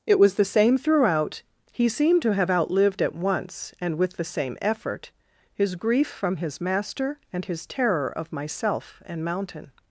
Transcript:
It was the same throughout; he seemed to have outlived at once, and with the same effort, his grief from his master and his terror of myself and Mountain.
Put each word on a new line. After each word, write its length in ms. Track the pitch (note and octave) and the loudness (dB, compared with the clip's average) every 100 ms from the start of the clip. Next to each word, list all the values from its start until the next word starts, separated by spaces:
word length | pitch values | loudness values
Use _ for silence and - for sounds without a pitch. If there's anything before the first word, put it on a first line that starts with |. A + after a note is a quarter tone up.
| - | 4
It 120 | G3+ | 6
was 160 | G3 | 6
the 100 | - | 4
same 320 | G3 G#3+ A3 C4 | 2 4 4 4
throughout; 640 | D4+ D#4 A3 D#3+ D#3 - _ _ _ | 2 4 4 2 -2 -6 _ _ _
he 160 | - A#3+ | 0 0
seemed 340 | - D4+ F4 | 2 2 4
to 100 | A#3+ | 2
have 160 | G3 F3+ | 0 2
outlived 520 | F3+ D#3+ F#3 G3+ F#3+ | 2 2 2 2 2
at 140 | D#3 | -2
once, 580 | E3 F#3 E3+ - - - - | 0 -2 -2 -4 -12 -14 -6
and 180 | F3 D#3 | -4 -2
with 200 | F3+ - | -2 -2
the 60 | |
same 340 | E3 - C3 - | -6 -4 -4 -2
effort, 500 | G#3 A3 - G#2 - _ _ _ _ | -2 -2 -6 -8 -12 _ _ _ _
his 220 | - G3+ | -4 -2
grief 320 | F3+ A3 B3 C#4+ | 0 0 2 0
from 300 | - F3+ F3 | -2 -4 -2
his 220 | D#3+ - | -4 -4
master 600 | F3 F#3+ G#3 - C4+ D4 _ | -2 -2 -4 -4 -6 -6 _
and 140 | F3+ | -8
his 200 | F3+ E3 | -6 -8
terror 440 | - - B3 E3 C#3 | -8 -2 0 2 -2
of 220 | - D#3+ | -4 -6
myself 680 | D3 D3+ - A3 C3 - - | -8 -8 -4 -2 -2 -6 -20
and 180 | - E3 | -10 -6
Mountain. 480 | E3 F3+ G3 D#3 C#3+ _ _ | -4 -4 -6 -10 -16 _ _